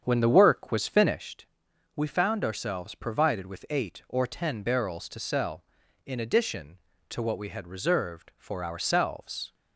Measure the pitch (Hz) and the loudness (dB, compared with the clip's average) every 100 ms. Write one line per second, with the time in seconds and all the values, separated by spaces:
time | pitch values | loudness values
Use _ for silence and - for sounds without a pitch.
0 | - 123 117 147 196 - - 110 - 208 | 2 2 6 8 8 6 -2 -2 2 4
1 | 175 78 - - - _ _ _ _ - | 4 0 -8 -16 -20 _ _ _ _ -4
2 | 151 - 190 220 127 107 113 92 90 - | -2 0 0 0 -2 -4 -4 -6 -8 -8
3 | 120 113 156 107 92 95 - 147 101 - | -4 2 2 0 -6 -12 -4 -4 -4 -8
4 | _ 127 127 - 165 117 101 127 101 85 | _ -2 -2 -2 -4 -2 -2 0 -2 -6
5 | - 110 - 143 98 80 _ _ _ _ | -10 -12 -4 -2 -2 -6 _ _ _ _
6 | - 127 117 220 226 95 76 90 _ _ | -8 -6 2 2 0 -8 -12 -20 _ _
7 | _ - 113 101 101 98 87 92 117 175 | _ -4 -2 -2 -4 -8 -10 -4 0 0
8 | 92 85 - _ - 95 87 87 - 175 | 0 -8 -18 _ -8 -4 -4 -4 0 2
9 | 147 - - - - _ _ | 2 -4 -10 -12 -12 _ _